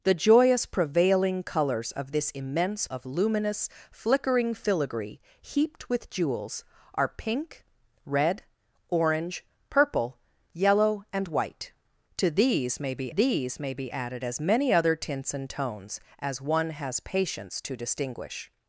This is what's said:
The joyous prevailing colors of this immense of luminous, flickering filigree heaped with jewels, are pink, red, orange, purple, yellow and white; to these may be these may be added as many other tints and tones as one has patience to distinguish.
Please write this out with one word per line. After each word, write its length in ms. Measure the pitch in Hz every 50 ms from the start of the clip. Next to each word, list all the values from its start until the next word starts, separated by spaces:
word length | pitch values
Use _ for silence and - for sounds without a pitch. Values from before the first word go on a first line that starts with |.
| _
The 120 | 190 185
joyous 500 | 160 - 214 220 240 254 254 254 240 -
prevailing 760 | - - 196 170 143 143 170 180 190 190 185 190 190 185 185 180
colors 480 | - - 165 151 139 123 113 113 -
of 200 | - - 135 135
this 200 | 135 151 147 -
immense 560 | - 139 135 135 139 160 175 196 214 202 - -
of 160 | 131 127 _
luminous, 640 | 131 131 165 202 220 220 214 208 208 208 - - - - - - _
flickering 640 | - - - 220 254 269 - 262 254 247 233 233
filigree 680 | 226 - - 214 196 165 143 131 - 117 104 104 123 - _ _ _ _
heaped 480 | - - - 277 302 302 - _ - -
with 220 | 240 240 - -
jewels, 520 | - 185 175 143 123 104 101 110 - - - _ _ _ _ _
are 160 | - - 139 131
pink, 560 | _ - - 220 226 269 330 _ - - _ _ _ _ _ _ _ _ _
red, 380 | 143 139 139 147 165 202 214 - _ _ _ _ _ _ _ _ _
orange, 580 | 180 165 165 156 156 156 165 180 180 - _ _ _ _ _ _
purple, 500 | - 277 294 285 - 139 117 123 - _ _ _ _ _ _ _
yellow 540 | _ 165 190 196 202 208 214 214 214 202 196 _
and 160 | - 196 196
white; 460 | 175 156 135 110 92 - _ - - _ _ _ _ _ _ _ _ _ -
to 100 | - 170
these 500 | 151 175 240 269 233 151 123 123 - -
may 140 | 143 135
be 180 | 131 123 131 120
these 500 | - 170 240 277 233 151 127 123 - -
may 140 | 147 135
be 180 | 131 131 135 120
added 320 | - 139 123 123 127 120 123
as 160 | 123 120 -
many 320 | 147 175 214 254 285 269
other 240 | 208 170 160 165 160
tints 360 | 156 - - 143 135 131 -
and 160 | - 139 135 135
tones 520 | - - 139 123 107 104 92 104 - - - _ - _
as 220 | - 143 131 131
one 300 | 135 143 156 160 160 160
has 280 | 156 143 151 135 123 -
patience 640 | _ - - 190 190 - - - 101 92 - -
to 160 | - - 139
distinguish. 720 | 110 120 - - - 139 131 120 - 82 71 - - - - _ _ _